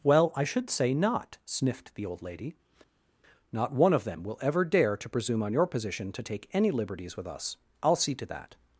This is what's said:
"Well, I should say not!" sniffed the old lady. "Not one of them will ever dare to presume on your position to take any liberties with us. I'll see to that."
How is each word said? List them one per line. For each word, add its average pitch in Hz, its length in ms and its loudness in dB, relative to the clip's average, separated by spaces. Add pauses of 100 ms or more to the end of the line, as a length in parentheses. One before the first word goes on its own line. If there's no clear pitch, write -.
"Well, 156 320 6
I 143 80 0
should 247 280 -2
say 131 240 2
not!" 156 500 -2
sniffed - 480 -2
the 101 140 -6
old 87 160 -8
lady. 90 320 -10 (960)
"Not 120 220 -2
one 170 180 6
of 113 120 2
them 85 180 -6
will 107 180 -8
ever 151 240 0
dare 139 320 4
to - 120 -12
presume 113 340 0
on 104 100 -2
your 160 140 4
position 107 460 -6
to 120 100 -10
take - 280 -8
any 202 200 2
liberties 95 440 -4
with 90 120 -8
us. - 300 -10 (260)
I'll 160 120 4
see 151 200 -2
to 120 100 -8
that." - 320 -12 (220)